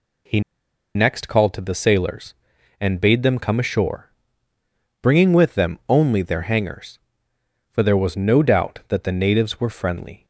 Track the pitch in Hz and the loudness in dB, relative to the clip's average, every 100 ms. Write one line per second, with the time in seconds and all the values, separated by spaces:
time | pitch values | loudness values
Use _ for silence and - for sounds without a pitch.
0 | _ _ _ 110 - _ _ _ _ 101 | _ _ _ -4 -4 _ _ _ _ -2
1 | 113 - - 113 107 - 95 90 113 101 | -2 -2 -2 0 2 -2 -8 -2 2 2
2 | 90 - - _ _ _ _ _ 101 90 | 0 -8 -18 _ _ _ _ _ -4 0
3 | 104 120 131 127 - 113 120 - 90 - | 2 2 0 -2 -2 -4 -2 -2 -4 -6
4 | _ _ _ _ _ _ _ _ _ _ | _ _ _ _ _ _ _ _ _ _
5 | 123 151 185 170 165 - 85 - - 131 | 2 4 4 4 2 0 -4 -6 0 2
6 | 156 107 87 82 90 113 95 - - - | 2 0 -2 -4 -2 -4 -4 -12 -20 -20
7 | _ _ _ _ _ _ _ - 104 101 | _ _ _ _ _ _ _ -2 2 2
8 | 95 101 101 127 139 95 90 - _ 95 | 0 -2 2 2 4 0 0 -12 _ -4
9 | - 92 98 107 110 - 120 - 90 87 | -4 -2 0 0 -2 -4 -8 -4 -6 -6
10 | - - | -10 -18